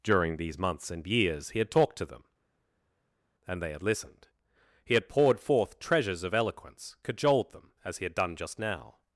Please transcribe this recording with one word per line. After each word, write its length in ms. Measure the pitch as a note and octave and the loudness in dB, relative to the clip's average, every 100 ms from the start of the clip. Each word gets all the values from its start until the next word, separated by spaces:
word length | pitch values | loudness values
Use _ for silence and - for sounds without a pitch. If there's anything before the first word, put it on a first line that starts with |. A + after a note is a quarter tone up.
During 340 | G#2+ G2 E2 D#2+ | 4 4 2 -2
these 200 | E2 D2+ | -6 -2
months 320 | F#2 D#2+ - | -4 -4 -8
and 140 | E2+ | -10
years 460 | D#2+ A#2 F#2 D2+ - | -2 0 2 0 -6
he 80 | A2 | -4
had 120 | A2 | 0
talked 260 | D#3+ D3+ - | 4 2 0
to 80 | |
them, 200 | D#2 C#2 _ _ _ _ _ _ _ _ _ _ _ _ - | -10 -10 _ _ _ _ _ _ _ _ _ _ _ _ -10
and 140 | F2+ | -8
they 100 | E2 | -6
had 100 | D2+ | -4
listened; 460 | F#2+ A2 - _ _ _ _ _ _ _ | -2 -2 -6 _ _ _ _ _ _ _
he 100 | - | 0
had 140 | A#2 - | 0 2
poured 320 | C#3+ C#3+ A2 | 4 4 4
forth 400 | - C3+ G2 - | 2 2 2 -6
treasures 440 | - E3 G#2 F2 | 0 2 2 -2
of 100 | F2+ | 0
eloquence, 640 | A2 A2 - - - - - | 0 0 -4 -18 -18 -18 -12
cajoled 500 | - A2+ D3 C3+ G2+ | -10 0 2 2 0
them, 200 | - - _ | -10 -20 _
as 140 | G2+ - | -12 -6
he 60 | |
had 100 | F2+ | -6
done 220 | E2 F#2 E2 | -2 -2 -4
just 220 | E2 - | -10 -6
now. 400 | A2 F2 - _ _ | -6 -6 -10 _ _